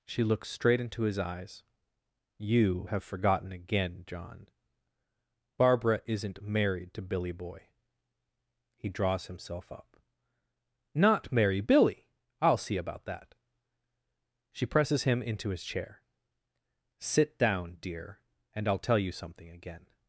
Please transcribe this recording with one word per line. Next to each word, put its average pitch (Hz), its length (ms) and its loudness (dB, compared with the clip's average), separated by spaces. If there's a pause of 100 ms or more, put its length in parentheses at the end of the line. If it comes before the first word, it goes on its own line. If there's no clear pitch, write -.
She - 180 -2
looks 110 260 0
straight 123 320 2
into 117 220 -6
his 101 160 0
eyes. 90 440 -8 (760)
'You 101 500 2
have 101 180 -4
forgotten 95 480 0
again, 90 540 -4
John. - 440 -14 (1080)
Barbara 120 480 4
isn't 104 360 -4
married 101 520 -2
to 107 80 -8
Billy 90 300 -4
boy.' 87 380 -12 (1040)
He 107 140 -6
draws 95 380 0
himself 90 440 -12
up. - 300 -18 (920)
'Not 196 380 4
marry 101 280 4
Billy! 185 500 4 (320)
I'll 147 160 4
see 101 200 -4
about 80 280 -6
that.' - 300 -12 (1160)
She - 140 -4
presses 147 380 0
him 120 180 2
into 107 280 -6
his 92 140 -6
chair. - 400 -8 (960)
'Sit - 400 0
down, 90 440 0
dear, 85 400 -10 (320)
and 107 140 -4
I'll 98 120 2
tell 113 200 2
you 95 120 -2
something 85 380 -14
again. 87 420 -16 (180)